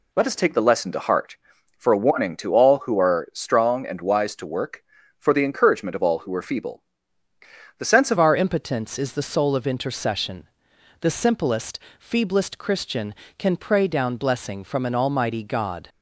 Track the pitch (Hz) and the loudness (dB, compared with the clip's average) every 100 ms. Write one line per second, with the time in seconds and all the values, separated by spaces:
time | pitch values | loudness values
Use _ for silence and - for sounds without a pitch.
0 | _ - 240 - 180 120 110 117 95 76 | _ -2 -2 0 0 2 4 2 0 -6
1 | - 90 - - _ _ _ _ 123 104 | 0 0 0 -20 _ _ _ _ 2 4
2 | 120 131 98 80 101 107 131 139 - 104 | 2 0 -4 -6 0 4 6 4 0 2
3 | 92 85 - - - 120 117 123 - 87 | 2 2 -4 -12 0 2 2 -2 -6 -6
4 | 90 104 104 - 82 82 135 - _ _ | 0 0 0 -6 -6 -6 -6 -10 _ _
5 | _ _ - 143 139 - 233 123 95 87 | _ _ 2 2 0 2 2 2 -4 0
6 | 87 82 - 92 - 123 76 - _ _ | 0 0 -4 -8 -4 -6 -6 -12 _ _
7 | _ _ _ _ _ - - _ - 240 | _ _ _ _ _ -20 -20 _ 4 4
8 | 277 180 160 147 185 160 - 120 110 - | 4 4 4 4 2 -2 -2 -4 -4 -6
9 | 139 - - 160 143 135 135 127 131 - | -6 -6 -4 0 0 0 -2 -4 -6 -4
10 | 120 101 - 92 - _ _ _ _ _ | -4 -4 -6 -10 -18 _ _ _ _ _
11 | 165 - 233 233 147 110 - - - _ | -2 0 0 2 0 -2 -4 -16 -20 _
12 | - 233 202 196 196 - - 190 - - | -4 -2 0 0 -2 -8 -4 -4 -4 -6
13 | 104 - - - 196 175 - 202 196 151 | -6 -10 -20 -4 -2 -2 0 0 2 0
14 | 123 120 135 123 - 98 95 135 127 120 | -2 -2 0 -2 -4 -10 -6 -4 -2 0
15 | 135 139 117 113 104 120 101 87 - _ | 0 0 -2 -4 -4 -4 -4 -6 -12 _